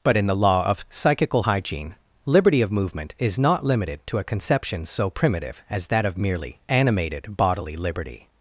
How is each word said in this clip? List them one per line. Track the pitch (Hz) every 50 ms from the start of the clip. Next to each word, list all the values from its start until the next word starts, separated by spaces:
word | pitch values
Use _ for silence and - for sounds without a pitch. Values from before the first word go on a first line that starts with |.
| _
But | 139 117
in | 107 101
the | 98 95
law | 98 104 98 92 92 90
of | 98 101 - - _
"psychical | - - - 151 147 - 160 - - 123
hygiene," | 101 117 101 98 92 - - 73 76 - - _ _ _ _ _ _
"liberty | 139 139 190 185 196 151 127
of | 113 95
movement" | 107 104 98 92 - 80 76 - - -
is | 131 110 92 123
not | 135 147 180 170 -
limited | 135 131 113 95 76 73 - _
to | - - 104
a | 92
conception | - 110 101 - - 139 135 - - - 85 82
so | - - - 104 95
primitive | - - - 147 95 82 73 65 - - - _
as | 107 101 90
that | - 113 110 104
of | 101 87
merely | 92 104 98 92 85 73 64 - _ _ -
"animated | 131 127 135 131 107 98 82 80 - - - - 101
bodily | - 101 92 90 98 82 78 78
liberty." | 80 87 87 82 90 78 65 60 - - _ _ _